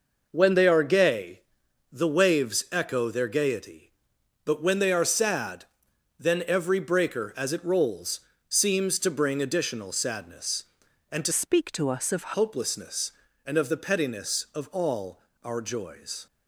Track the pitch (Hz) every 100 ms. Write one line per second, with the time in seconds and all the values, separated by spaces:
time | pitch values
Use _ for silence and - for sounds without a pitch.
0 | _ _ _ 151 190 185 185 160 143 190
1 | 175 113 87 90 _ _ _ _ _ 127
2 | 165 151 190 156 123 107 - 180 165 127
3 | 117 113 120 143 143 110 - 80 _ _
4 | _ _ _ _ - 151 165 196 196 175
5 | 165 - 220 170 107 90 - _ _ _
6 | _ _ 151 175 170 185 170 190 151 180
7 | 170 123 104 131 135 170 170 185 131 87
8 | 87 - _ _ _ - 208 190 190 185
9 | 190 143 147 139 139 170 - 117 95 -
10 | 131 110 87 82 - - - _ _ _
11 | _ 151 156 - - 349 - - 139 127
12 | - 180 - 190 214 143 110 - 90 -
13 | - _ _ _ 135 151 135 156 - 196
14 | 139 107 - - - 156 135 185 165 113
15 | 95 - _ _ 117 117 110 120 90 73
16 | - - - _